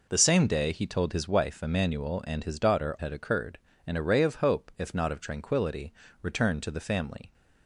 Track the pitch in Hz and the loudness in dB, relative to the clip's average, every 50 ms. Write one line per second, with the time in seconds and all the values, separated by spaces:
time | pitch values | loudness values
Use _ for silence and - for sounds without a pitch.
0 | _ _ - 92 - - 170 185 156 101 - 76 73 78 82 - 101 - - 95 | _ _ 2 4 6 6 6 6 6 6 4 2 2 0 0 -2 -4 -2 0 0
1 | 90 80 - 85 78 - 95 98 71 71 - - - 80 82 92 95 87 78 73 | 0 2 0 -2 -2 2 2 2 2 2 -4 -6 -4 0 0 2 2 2 0 -2
2 | 69 73 85 95 - - 78 78 - 80 76 78 - 110 104 80 76 76 - - | -4 -4 -4 -4 -4 -4 -6 -4 -4 -6 -4 2 4 4 4 4 0 -4 -4 -4
3 | 80 73 73 73 - - 117 85 60 - - - _ _ _ _ _ - 85 82 | -6 -6 -6 -8 -4 -2 -2 -2 -2 -6 -14 -18 _ _ _ _ _ -4 -4 -2
4 | 78 80 104 135 160 156 - - - 143 98 73 _ - - - 90 - - 92 | 2 2 4 4 4 2 0 0 2 2 2 0 _ -12 -8 -8 -8 -4 -2 -2
5 | 82 78 73 - - - 78 73 - - 139 139 101 78 - 73 71 - _ - | 0 0 -2 -4 -8 -8 -8 -10 -4 -4 -2 0 0 -2 -4 -6 -10 -12 _ -20
6 | - - - _ - - - - 117 104 82 76 - 87 76 80 - - 107 92 | -20 -20 -20 _ -8 -6 -2 0 0 0 0 -2 -4 -6 -8 -8 -4 -2 -2 -2
7 | 78 67 - - - - _ _ _ _ _ _ _ | -2 -4 -8 -14 -16 -20 _ _ _ _ _ _ _